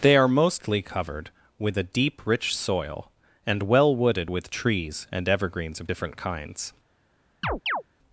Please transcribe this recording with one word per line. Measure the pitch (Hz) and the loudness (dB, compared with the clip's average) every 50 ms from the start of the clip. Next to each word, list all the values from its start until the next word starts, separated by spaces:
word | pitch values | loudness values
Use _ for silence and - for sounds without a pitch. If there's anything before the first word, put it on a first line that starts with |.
They | - 139 143 | 8 8 8
are | 139 131 | 8 6
mostly | 127 127 139 160 180 - - - - 107 104 | 6 4 4 2 2 0 -4 -4 -2 -2 -2
covered | 98 - - 95 90 80 71 78 - - _ _ _ _ _ _ | -2 -4 -6 -6 -6 -4 -8 -10 -10 -14 _ _ _ _ _ _
with | 107 107 95 | -4 -2 0
a | 101 90 | -2 -4
deep | 90 - 120 131 147 _ - - | -2 0 0 0 0 _ -6 -2
rich | 107 113 - - - - | -2 0 0 0 -4 -4
soil, | - - - 98 90 76 76 73 - - _ _ _ _ _ _ _ _ | -4 -2 -2 -2 -2 -2 -4 -10 -12 -12 _ _ _ _ _ _ _ _
and | 117 104 101 | -2 -2 -2
well | 101 98 120 131 147 151 135 | 2 4 6 6 6 6 4
wooded | 117 123 120 110 95 85 85 | 4 2 2 2 0 -2 -2
with | 90 90 - - | -4 -4 -4 -6
trees | - - - 120 107 92 82 78 78 - - _ | -12 -2 0 0 0 0 -2 -6 -10 -12 -14 _
and | - 92 90 | -6 -4 2
evergreens | 92 98 92 95 87 - 87 82 82 80 - | 2 2 2 0 -4 -4 -4 -6 -6 -8 -10
of | 87 | -6
different | 85 90 - - 78 - - | -8 -6 -6 -6 -8 -8 -8
kinds. | - 95 87 78 76 - - - - - _ _ _ _ _ _ _ _ _ _ _ _ _ _ - - - - _ - - 719 - _ _ _ _ _ | -6 -6 -6 -6 -8 -12 -12 -12 -12 -14 _ _ _ _ _ _ _ _ _ _ _ _ _ _ -8 -8 -8 -8 _ -6 -6 -6 -8 _ _ _ _ _